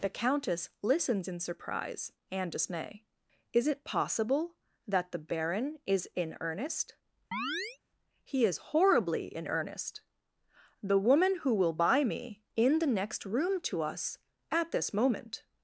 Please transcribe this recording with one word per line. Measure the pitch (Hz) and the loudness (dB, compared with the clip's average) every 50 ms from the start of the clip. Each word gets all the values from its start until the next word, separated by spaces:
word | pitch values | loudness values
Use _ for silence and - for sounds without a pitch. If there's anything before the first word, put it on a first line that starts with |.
'The | - - | -4 -4
Countess | - - 233 247 285 285 277 - 175 170 - - _ _ | -4 0 0 0 0 0 0 -2 -2 -2 -4 -12 _ _
listens | - 214 277 339 - - 220 196 175 | 0 2 2 2 2 0 0 0 0
in | 190 175 175 | -4 -6 -6
surprise | 175 - 170 _ - - - - - - - - - - _ _ _ _ | -6 -8 -8 _ -6 -6 -6 -4 -4 -6 -8 -8 -10 -12 _ _ _ _
and | 190 190 185 175 | -4 -4 -4 -4
dismay. | - 151 - - 180 165 - - - 208 _ _ _ _ _ _ _ _ _ _ - | -2 -4 -4 -4 -4 -6 -6 -8 -12 -16 _ _ _ _ _ _ _ _ _ _ 2
Is | 240 240 | 2 4
it | 294 - - _ | 4 -2 -2 _
possible | - - 170 151 - - - 214 220 269 294 330 349 _ _ _ _ _ _ _ | -4 -2 0 0 0 0 -2 0 2 2 0 0 -4 _ _ _ _ _ _ _
that | - 196 180 180 - | 0 0 0 0 -2
the | - 156 | -8 -10
Baron | 151 - 165 165 160 165 180 208 254 294 311 - _ | -4 -4 -4 -2 0 -2 -2 -2 -4 -4 -6 -8 _
is | - 196 185 - - _ | 0 0 0 0 -4 _
in | 185 170 160 - - | -4 -4 -4 -6 -6
earnest? | - 165 160 180 240 330 - - - - - _ _ _ _ _ _ _ - - 247 269 - 359 403 466 523 _ _ _ _ _ _ _ _ _ _ | -6 -6 -4 -4 -6 -6 -4 -6 -6 -8 -10 _ _ _ _ _ _ _ -6 -4 -4 -4 -4 -4 -6 -6 -10 _ _ _ _ _ _ _ _ _ _
He | - - 262 240 | -4 2 2 2
is | 196 165 - - - - | 2 2 -2 -10 0 4
horribly | 311 370 392 359 254 185 170 160 131 107 | 6 6 6 6 4 4 2 -2 -2 -2
in | - - 165 170 | -6 -8 -8 -4
earnest. | - - 160 156 - - - - - _ - _ _ _ _ _ _ _ _ _ _ _ - - _ _ _ - | -2 -2 -2 -2 -4 -8 -10 -10 -12 _ -14 _ _ _ _ _ _ _ _ _ _ _ -20 -20 _ _ _ -2
"The | 185 196 196 | 2 2 4
woman | 196 226 269 311 359 381 392 339 - | 6 6 6 6 6 2 2 0 2
who | 277 226 | 2 2
will | 196 180 165 | 4 2 2
buy | 160 156 170 175 220 285 294 | 2 2 2 4 4 4 2
me," | 214 170 - - - 202 _ _ _ _ | 0 -2 -4 -6 -10 -12 _ _ _ _
in | 226 233 262 302 | 2 4 4 4
the | 320 330 294 233 | 4 2 2 2
next | 190 196 214 - - - | 0 0 -2 -6 -10 -6
room | 196 202 262 330 381 392 359 | -2 -2 0 0 0 -2 -2
to | - - - 165 | -2 -4 -2 -2
us | 156 151 156 180 - - - _ _ _ _ _ _ _ | -2 -2 -4 -6 -8 -10 -10 _ _ _ _ _ _ _
at | 311 330 330 339 | -2 -2 0 0
this | - 156 156 - - | -2 -2 -2 -2 0
moment. | 196 240 269 220 - - - - - _ _ _ _ | 2 2 2 2 0 -4 -10 -14 -14 _ _ _ _